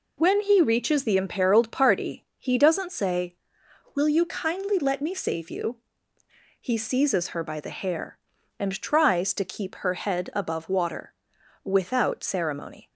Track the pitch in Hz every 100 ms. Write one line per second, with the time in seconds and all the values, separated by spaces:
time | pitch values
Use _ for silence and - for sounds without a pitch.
0 | _ _ 330 403 403 403 247 233 233 302
1 | - 190 190 196 185 208 226 - 269 196
2 | 139 131 _ _ - 247 294 330 359 -
3 | 190 180 180 _ _ _ _ _ _ 277
4 | 302 302 339 - 320 370 392 392 269 269
5 | 302 370 - 165 165 156 226 247 _ _
6 | _ _ _ _ _ _ - 226 - 254
7 | 285 185 - 170 160 156 - - 190 170
8 | - - _ _ _ _ 196 190 - 302
9 | 285 175 185 - 190 - 190 - 185 180
10 | - 180 180 202 180 165 - 190 175 151
11 | - _ _ _ _ _ - 190 180 254
12 | 165 - - 185 165 143 151 - _